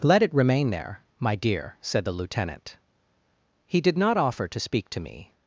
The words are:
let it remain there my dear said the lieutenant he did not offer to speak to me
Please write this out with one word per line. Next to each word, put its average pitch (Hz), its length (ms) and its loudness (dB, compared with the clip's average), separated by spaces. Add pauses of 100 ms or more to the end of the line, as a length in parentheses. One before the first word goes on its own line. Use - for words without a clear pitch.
let 180 200 6
it 170 100 0
remain 131 380 4
there 87 300 -8 (180)
my 113 160 2
dear 92 440 -2
said 98 280 -4
the 92 80 -4
lieutenant 90 640 -6 (880)
he 175 160 0
did 175 160 2
not 214 180 2
offer 127 320 0
to - 120 -8
speak - 320 -4
to - 100 -6
me 73 340 -14 (120)